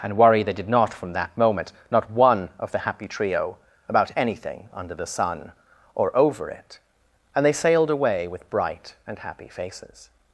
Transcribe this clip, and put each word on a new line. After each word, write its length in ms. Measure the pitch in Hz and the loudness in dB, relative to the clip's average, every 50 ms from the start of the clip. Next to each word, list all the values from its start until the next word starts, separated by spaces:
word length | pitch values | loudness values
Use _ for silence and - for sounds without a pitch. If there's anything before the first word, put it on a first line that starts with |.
| - | -6
And 140 | 104 101 | -4 4
worry 260 | 104 117 117 113 107 104 | 8 8 8 8 6 2
they 100 | 101 95 | 0 -4
did 160 | - 92 101 | -4 -4 2
not 240 | 120 120 110 104 - | 2 2 2 2 -2
from 200 | - - 90 87 | -10 -12 -6 -4
that 240 | 90 87 90 _ | -4 -4 -4 _
moment, 360 | 117 117 113 104 87 82 - _ _ _ _ | 2 2 2 2 0 -6 -8 _ _ _ _
not 180 | 120 113 - - | 0 0 0 0
one 400 | 107 117 127 127 117 101 90 - _ - | 2 4 6 6 6 4 -2 -8 _ -12
of 120 | 110 - | -10 -6
the 80 | - 101 | -6 -6
happy 280 | - 110 98 - 104 | -4 -6 -8 -8 -14
trio, 500 | 98 - - 107 98 90 85 82 90 98 _ _ _ _ _ _ | -14 -6 -4 -4 -2 0 -2 -2 -4 -8 _ _ _ _ _ _
about 240 | - 110 113 98 - - | 0 2 2 2 2 -2
anything 480 | - 127 117 98 - - 78 64 - - - - | -2 -2 -2 -4 -6 -10 -12 -12 -12 -16 -16 -14
under 200 | 98 90 85 87 | -12 -12 -10 -8
the 140 | 78 87 | -10 -10
sun, 440 | - - - 101 87 85 78 - - - _ _ _ _ _ _ _ _ | -8 -4 -4 -4 -4 -4 -8 -12 -18 -20 _ _ _ _ _ _ _ _
or 220 | - 104 92 - | -2 -2 0 2
over 340 | 123 147 151 123 - 78 73 | 2 2 2 0 -6 -10 -12
it, 300 | - - _ _ - - _ _ _ _ _ _ _ _ _ _ _ | -12 -14 _ _ -20 -20 _ _ _ _ _ _ _ _ _ _ _
and 100 | 143 143 | 0 2
they 60 | 147 | 2
sailed 380 | 147 - - 165 165 165 160 156 | 0 2 2 2 4 4 2 0
away 380 | 151 139 143 120 101 90 87 | 0 0 0 0 0 -2 -4
with 220 | 87 90 90 - _ | -6 -8 -12 -10 _
bright 460 | - 104 90 82 80 82 - - - _ _ | -2 -2 -2 -2 -6 -10 -16 -20 -20 _ _
and 140 | - 110 - | -14 -14 -12
happy 280 | - 92 80 - - | -12 -14 -14 -14 -20
faces. 600 | - - - 92 92 - - - - _ - - _ _ _ _ _ | -16 -12 -10 -10 -10 -12 -16 -20 -20 _ -20 -20 _ _ _ _ _